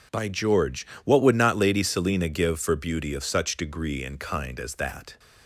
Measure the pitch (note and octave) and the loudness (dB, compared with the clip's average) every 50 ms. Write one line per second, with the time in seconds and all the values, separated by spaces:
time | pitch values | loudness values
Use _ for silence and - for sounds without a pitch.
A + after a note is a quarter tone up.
0 | _ _ - A2+ A2 G#2 F#2+ - G#2+ G#2+ G#2 F#2+ D#2 C2 C2 - - - - - | _ _ -6 -4 -4 -4 -4 -2 2 4 4 4 4 2 -2 -10 -12 -14 -18 -8
1 | _ G#2+ B2+ C#3 B2 C3 A#2 A#2 A#2 A#2 - G#2 G2+ G2+ G2 G2+ F#2+ - - G2 | _ 4 4 8 8 6 6 6 4 4 4 4 2 4 4 2 0 0 -2 0
2 | F2 F#2+ G2 F#2 E2+ D#2+ D2+ E2 E2+ E2 E2 D#2 - - E2+ D#2 D2+ E2+ D#2+ D#2+ | 0 0 0 0 0 -2 0 0 0 0 0 -2 0 -2 -2 0 -2 -4 -4 -4
3 | D#2 D2 C#2+ C2+ - - - F#2 E2 - - - E2+ D2+ D2 E2 D#2+ D2+ C#2+ C2+ | -4 -4 -6 -6 -6 -2 -2 -2 -2 -2 -6 -6 -8 -8 -6 -6 -6 -4 -4 -6
4 | C2 C2 C#2+ C#2+ - - F#2 D#2 C#2 B1+ B1+ B1 B1 - - - C#2 C2+ - - | -8 -10 -10 -12 -8 -6 -6 -6 -6 -6 -8 -10 -10 -10 -6 -6 -6 -6 -6 -12
5 | - - - _ _ _ _ _ - | -16 -18 -20 _ _ _ _ _ -20